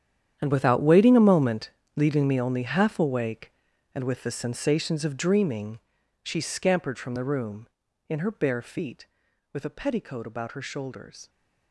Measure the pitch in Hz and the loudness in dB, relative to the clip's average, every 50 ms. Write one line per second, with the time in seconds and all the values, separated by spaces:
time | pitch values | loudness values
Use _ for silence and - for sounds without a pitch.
0 | _ _ _ _ _ _ _ _ 151 139 143 135 - 131 123 - 147 151 165 190 | _ _ _ _ _ _ _ _ -4 -2 -2 2 4 2 2 4 6 6 8 8
1 | 208 247 254 240 214 208 190 165 139 120 110 110 - - _ _ _ _ _ 147 | 8 8 8 8 8 8 6 6 4 2 0 -4 -8 -14 _ _ _ _ _ 0
2 | 147 151 139 151 143 139 135 127 123 127 127 123 123 117 135 180 208 214 - - | 0 2 2 2 2 2 0 0 0 -2 -2 -4 -4 -2 0 2 2 2 2 0
3 | 170 143 127 123 117 113 110 _ - _ _ _ _ _ _ _ _ _ _ 135 | -2 0 0 -2 -2 -4 -6 _ -16 _ _ _ _ _ _ _ _ _ _ -6
4 | 127 127 127 - - 120 - - - 120 120 - - 151 147 160 - - 165 147 | -4 -4 -4 -4 -6 -8 -8 -4 -6 -6 -6 -2 0 0 0 0 0 -4 -4 -4
5 | 147 160 139 127 - 175 196 208 208 160 117 107 104 107 110 110 _ _ _ _ | -4 -6 -6 -4 0 2 2 2 2 0 -4 -6 -8 -10 -12 -16 _ _ _ _
6 | _ _ _ _ _ - - 165 139 - - - - 185 185 170 - 139 120 - | _ _ _ _ _ -8 -6 -6 -6 -6 -10 -2 0 0 0 0 -2 -6 -8 -8
7 | - 135 123 123 127 135 147 135 120 107 101 104 113 _ _ _ _ _ _ _ | -8 -8 -6 -6 -4 -4 -4 -4 -4 -6 -10 -12 -16 _ _ _ _ _ _ _
8 | _ _ 160 147 170 220 208 _ 151 139 123 120 - - - - 175 123 - _ | _ _ -6 -4 -4 -6 -4 _ -2 -2 -2 -4 -6 -8 -8 -8 -8 -8 -10 _
9 | - _ _ _ _ _ _ _ _ _ - 143 - 147 _ - - 285 240 208 | -20 _ _ _ _ _ _ _ _ _ -12 -10 -10 -10 _ -6 -6 -4 -4 -4
10 | - - 139 120 110 113 110 120 117 117 - 143 135 - - 147 135 131 117 101 | -6 -6 -10 -10 -10 -10 -8 -8 -10 -8 -10 -12 -12 -10 -8 -8 -8 -8 -10 -14
11 | - - - - - _ _ _ _ _ _ _ _ _ | -18 -18 -20 -20 -20 _ _ _ _ _ _ _ _ _